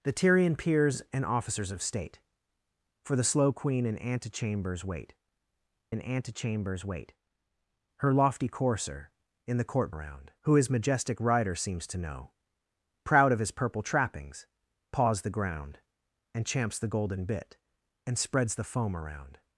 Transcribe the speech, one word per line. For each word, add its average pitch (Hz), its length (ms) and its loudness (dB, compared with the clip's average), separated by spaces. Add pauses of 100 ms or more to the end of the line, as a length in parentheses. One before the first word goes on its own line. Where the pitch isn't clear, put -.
The 135 80 -2
Tyrian 180 440 4
peers 147 480 2 (100)
and 135 100 0
officers 107 460 -2
of 95 100 -8
state - 420 -6 (800)
For 143 120 0
the 123 80 2
slow 143 300 4
queen 131 320 0
in 110 140 -2
antechambers 104 840 -4
wait 85 300 -8 (760)
in 113 140 -6
antechambers 110 800 -4
wait; 92 280 -8 (840)
Her 135 160 2
lofty 135 340 4
courser, 101 600 -2 (380)
in 123 100 -2
the 120 80 0
court - 280 -2
around, 73 520 -12
Who 156 120 4
his 139 160 6
majestic 123 500 0
rider 113 360 2
seems 87 320 -6
to - 100 -8
know, 73 360 -8 (720)
Proud 139 260 8
of 113 80 4
his 107 120 -2
purple 113 300 -2
trappings, 87 640 -2 (460)
paws 113 300 2
the 104 100 -4
ground, 82 480 -4 (560)
And 113 100 -2
champs 117 320 -2
the 113 120 -2
golden 98 360 -2
bit, 95 320 -6 (480)
and 123 140 -4
spreads 127 380 0
the 110 80 -4
foam 107 320 -2
around. 73 420 -10 (180)